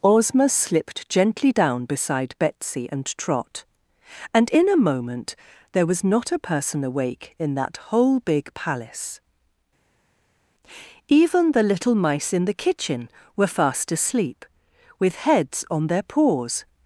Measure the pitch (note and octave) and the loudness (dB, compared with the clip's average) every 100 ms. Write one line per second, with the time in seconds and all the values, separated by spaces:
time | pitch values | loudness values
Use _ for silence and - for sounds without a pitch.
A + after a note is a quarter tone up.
0 | G3 A3 A3 B3+ C4+ - - D#3+ - - | 6 4 4 2 2 0 0 -2 -2 -14
1 | - F#3 G3+ - C#4 A3+ D#3 B2 B2 C#3 | -2 2 2 2 0 2 2 0 -4 -6
2 | - C3+ C3 - - - - C#3 A#2+ C#3 | -2 -4 -4 -2 -4 -2 -10 -8 -6 -8
3 | C3+ - - C3 - - _ _ _ _ | -8 -8 -4 -4 -4 -16 _ _ _ _
4 | _ - - A3+ A#3 D4+ F#4 F#4 F#3 C3 | _ -20 0 2 4 4 4 4 4 0
5 | A#2+ A#2+ - - - - _ F#3 E3+ F3 | -4 -8 -10 -16 -20 -20 _ 0 0 0
6 | F#3+ A3 - F4 - D#3 - D3+ C3+ C3+ | 2 0 0 -6 -2 -4 -2 -4 -4 -2
7 | B2+ - - _ D#3 C3+ C3 - - A3+ | -4 -6 -18 _ -4 -2 -4 -8 -4 2
8 | C4 C4 - D3 - - - C3 A2+ - | 2 2 0 -2 -2 -8 -6 -6 -8 -12
9 | - - _ _ _ _ _ _ _ _ | -14 -14 _ _ _ _ _ _ _ _
10 | _ _ _ _ _ _ _ - - - | _ _ _ _ _ _ _ -20 -20 -20
11 | _ D4 E4 F4+ E4 C4 G#3+ F#3+ B3 A3 | _ 4 4 4 4 4 2 2 2 2
12 | E3 C#3+ - F3+ F3+ G3 F4+ - - B2 | 2 0 -2 -2 -2 -2 -2 -2 -4 -6
13 | A#2 - _ - G3 - C#3+ - - D#3+ | -8 -18 _ -2 -2 2 0 0 -6 -4
14 | - B3 D#3 - - _ _ _ _ _ | -2 -2 -2 -6 -20 _ _ _ _ _
15 | F#3 - D4 C4+ C#3+ - - D#3+ D#3 F3 | -2 0 2 2 0 -8 -6 -4 0 -2
16 | - D4 D4+ C#3+ A#2+ - - _ | -2 2 2 2 -4 -8 -10 _